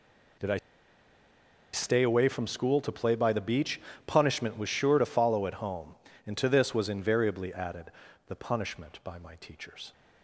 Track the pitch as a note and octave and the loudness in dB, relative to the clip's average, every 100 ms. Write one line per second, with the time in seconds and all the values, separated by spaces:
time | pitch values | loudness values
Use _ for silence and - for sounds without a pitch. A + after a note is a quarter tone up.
0 | _ _ _ _ G2 G2 _ _ _ _ | _ _ _ _ -2 -2 _ _ _ _
1 | _ _ _ _ _ _ _ - - B2 | _ _ _ _ _ _ _ -8 0 4
2 | B2 A#2+ C3 - A2+ - B2+ C#3+ - - | 4 4 2 0 -6 -2 0 0 0 -2
3 | A#2 A2+ A#2 G#2+ G2 B2 D3+ - - - | 0 2 2 2 0 0 0 -6 -12 -16
4 | - D#3 D3 - A#2 G#2 G#2 - C#3 D3 | 2 4 4 0 -4 -4 -6 0 4 4
5 | A#2+ - A#2 G#2+ F#2+ - G#2 F2+ D2+ - | 4 2 2 2 0 -4 -8 -8 -12 -20
6 | - - - G2+ C3 C3+ B2+ A#2 G2+ G2+ | -20 -16 -10 -2 4 4 4 0 -2 -2
7 | F#2+ A2+ A2 F#2+ F#2 F2+ F2 F2 E2 - | 2 4 2 0 -8 -6 -8 -8 -14 -20
8 | - - _ F#2+ - A#2+ G2 - D#2 - | -20 -20 _ -12 -4 -2 -2 -8 -16 -14
9 | - F2 E2 D#2+ - D#2+ - - - _ | -14 -12 -16 -18 -20 -16 -16 -14 -18 _
10 | _ _ | _ _